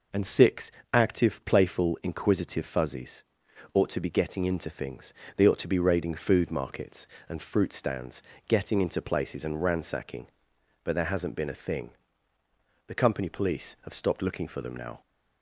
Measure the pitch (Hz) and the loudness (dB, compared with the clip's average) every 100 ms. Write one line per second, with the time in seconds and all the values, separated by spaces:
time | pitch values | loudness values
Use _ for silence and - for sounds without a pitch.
0 | _ 98 95 - 123 - - - _ 123 | _ -2 0 8 8 8 -8 -8 _ 2
1 | 113 - 113 - - 104 95 - 85 80 | 2 2 2 2 2 4 4 2 0 0
2 | 90 - - 90 85 - - 90 78 67 | -6 -2 2 2 0 -4 -2 0 0 -4
3 | 62 - _ _ _ - - 98 - - | -8 -10 _ _ _ -20 -2 0 2 0
4 | 85 98 87 - 92 90 - - 67 64 | 0 0 -2 -2 -2 -2 -4 -6 -8 -8
5 | - - - - 98 - 85 90 87 87 | -12 -14 -12 4 4 4 0 2 4 2
6 | 85 78 - 92 85 80 65 - - - | 0 -6 2 2 4 -4 -6 -8 -8 -8
7 | - - - 82 - 110 98 - - 65 | -10 -16 -12 -10 -4 -2 0 -2 -4 -6
8 | 62 - - - - 107 - 104 90 85 | -8 -10 -10 -20 0 0 2 0 0 -2
9 | - 80 69 71 78 78 90 85 78 65 | -2 -2 -2 -6 -6 -2 0 0 -2 -4
10 | - 60 62 _ _ _ _ _ - 80 | -8 -14 -14 _ _ _ _ _ -4 -2
11 | 85 95 82 58 73 69 - 76 58 _ | 0 -2 -4 -4 -6 -6 -6 -6 -6 _
12 | _ _ _ _ _ _ _ _ _ - | _ _ _ _ _ _ _ _ _ 2
13 | 123 104 92 - 95 - - - - - | 2 2 -6 -2 -2 0 -4 -4 -6 -2
14 | - - 92 - 80 - 62 62 60 57 | 0 0 -2 -2 -6 -6 -8 -10 -10 -14
15 | _ _ _ _ | _ _ _ _